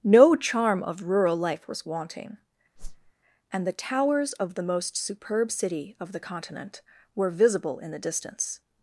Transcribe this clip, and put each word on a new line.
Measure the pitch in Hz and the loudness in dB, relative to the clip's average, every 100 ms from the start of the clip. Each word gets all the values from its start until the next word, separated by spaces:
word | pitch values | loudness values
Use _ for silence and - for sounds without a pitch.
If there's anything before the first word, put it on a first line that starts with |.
No | 202 226 302 | 8 10 10
charm | 320 - 233 226 185 | 8 2 0 0 0
of | 170 170 | -4 -8
rural | 175 196 180 | -2 2 2
life | 165 170 151 - | 2 -2 -4 -8
was | - | -12
wanting; | 160 160 160 - - 208 _ _ _ - - - - _ _ _ _ | -8 -8 -8 -12 -14 -18 _ _ _ -10 -10 -10 -20 _ _ _ _
and | 190 185 | -4 -4
the | - | -6
towers | - 262 277 285 285 | -6 0 2 2 -2
of | - 185 | -4 -6
the | 180 | -4
most | 175 180 175 - | -2 -2 -4 -8
superb | - 202 - 214 226 | -8 -10 -4 -2 -2
city | - 190 165 170 - | -2 -4 -4 -8 -14
of | 180 | -12
the | 190 | -12
Continent | - 175 - 143 202 - _ - _ - | -10 -12 -10 -14 -14 -18 _ -20 _ -4
were | 190 | -4
visible | 170 233 196 160 131 | 4 4 4 -4 -8
in | 165 | -10
the | 151 | -8
distance. | 170 - - - - - _ _ | -6 -6 -10 -8 -8 -8 _ _